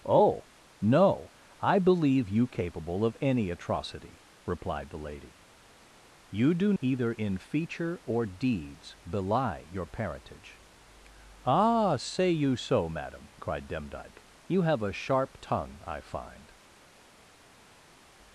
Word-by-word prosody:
"Oh! - - +6 0.4
no, - - +5 0.3
I - - +4
believe 155 - +5
you 115 +6 +2
capable 85 -1 -3
of 115 0 0
any 125 -10 +2
atrocity," 85 - -7 0.2
replied 70 -2 -5
the 85 - -11
lady. 75 -2 -14 0.8
"You 130 - +3
do 200 +4 +3
either 130 -3 0
in 105 -4 -3
feature 170 - -4
or 115 -1 0
deeds, 90 - -4
belie 100 - -1
your - - -6
parentage." - - -10 0.8
"Ah! 210 - +5
say 185 -1 +1
you 140 -6 +2
so, 85 - +1
madam?" 80 -2 -10
cried 70 -1 -6
Demdike. 75 -3 -11 0.2
"You 185 +3 +2
have 155 -7 +2
a 100 -1 -2
sharp 135 +6 -1
tongue, - - -4
I - - -8
find. - - -13
120 Hz, 120 wpm, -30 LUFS, -, 0.8 s, Oh